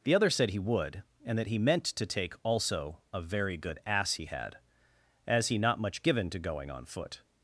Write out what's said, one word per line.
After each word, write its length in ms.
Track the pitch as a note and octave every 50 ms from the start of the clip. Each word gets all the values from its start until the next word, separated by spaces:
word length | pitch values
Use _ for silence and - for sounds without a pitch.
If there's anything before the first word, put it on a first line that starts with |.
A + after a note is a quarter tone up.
| _
The 120 | C3+ E3
other 140 | G3+ G#3+ F#3
said 200 | - - B2+ G2+
he 100 | F#2 G2+
would, 440 | F#2 G#2+ A#2+ G2 D2+ C#2+ D2 G2 - _ _ _ D4+
and 140 | - A2+
that 100 | A2+ A2
he 120 | G#2 A2+ G#2+
meant 260 | G#2+ C3+ E3+ F3 -
to 200 | - - - A2+
take 280 | F#2 - G#2 F#2 F2 - - _
also 580 | A2+ A#2 A2 - - G#2 D#2+ C#2+ D2+ E2 - _ _ -
a 80 | F#2
very 360 | E2+ E2 G2+ G#2 G2+ F#2+ F2+
good 220 | D#2+ D#2 F2 D#2+ - _
ass 300 | G#2+ G#2 G2+ G2 - -
he 100 | - D#2+
had, 340 | D2+ D2 C2 A1+ G1+ - - _ _ _ _ _ _ _ _ _ _ _ _ _
as 200 | - A#2+ A#2+ A2+
he 100 | - A#2+
not 220 | G#2 G#2+ A#2 A#2 -
much 220 | G#2+ G2+ - -
given 280 | - D#3+ D3+ A#2 F#2+ E2+
to 100 | - F#2
going 300 | E2 F2+ D#2 C#2+ C#2 C#2+
on 160 | C2+ B1+ B1
foot. 360 | - - A2+ - - - - _ _ _ _